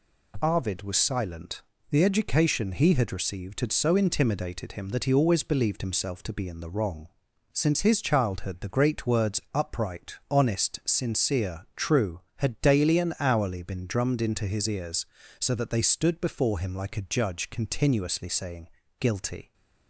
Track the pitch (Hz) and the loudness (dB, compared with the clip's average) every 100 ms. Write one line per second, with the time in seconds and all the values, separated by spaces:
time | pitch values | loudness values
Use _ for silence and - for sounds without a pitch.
0 | _ _ _ - 156 170 120 90 101 95 | _ _ _ -2 0 0 0 -4 -2 0
1 | - 127 101 82 85 - _ _ _ 147 | 0 0 -2 -6 -10 -12 _ _ _ 2
2 | 190 196 214 151 165 - 101 87 165 139 | 4 2 2 2 4 0 -4 2 4 4
3 | 113 92 - 98 90 - 113 - 151 190 | 2 -2 -6 -6 -10 -6 -4 0 2 2
4 | 190 - 127 98 90 90 - - 98 120 | 2 2 2 2 -4 -6 -10 -8 -4 -2
5 | 131 131 165 170 - 143 113 98 95 - | 2 4 4 2 2 0 0 0 -4 -4
6 | 95 87 - 107 92 82 82 98 104 80 | -4 -6 -6 -6 -6 -6 -6 -2 -2 -2
7 | 76 _ _ _ _ - 147 147 208 226 | -12 _ _ _ _ -2 0 4 4 2
8 | - 143 113 95 98 87 98 127 147 - | 2 2 2 0 -4 -6 -2 2 2 2
9 | - 117 110 - _ 143 - - 101 87 | 0 2 2 -2 _ -4 -4 -2 -4 -4
10 | - - _ 139 131 98 - - - - | -14 -20 _ 4 4 0 -4 -4 -4 -2
11 | 123 110 - 135 98 85 - - - 151 | -2 -2 0 0 0 -6 -14 -10 2 4
12 | 98 85 _ - 135 113 147 143 151 170 | 4 -4 _ -2 -2 2 4 4 4 2
13 | 175 - 139 113 98 90 87 92 90 120 | 0 0 2 2 0 -4 -6 -8 -2 0
14 | 123 120 113 104 101 107 107 101 85 87 | 0 0 -2 -2 -2 -2 -2 -4 -4 -6
15 | - _ - - - 117 117 117 - - | -8 _ -20 -8 -2 -2 0 0 0 2
16 | 165 165 175 - 123 98 92 92 98 - | 0 0 -4 0 0 0 -2 -4 -4 -6
17 | 98 - 104 87 - - 110 - 147 117 | -4 -2 -2 -4 -8 -6 -4 0 2 2
18 | 85 - 87 - 90 85 85 _ _ _ | -2 -6 -6 -6 -6 -10 -14 _ _ _
19 | 123 101 - 90 - _ _ _ | -2 0 -6 -10 -14 _ _ _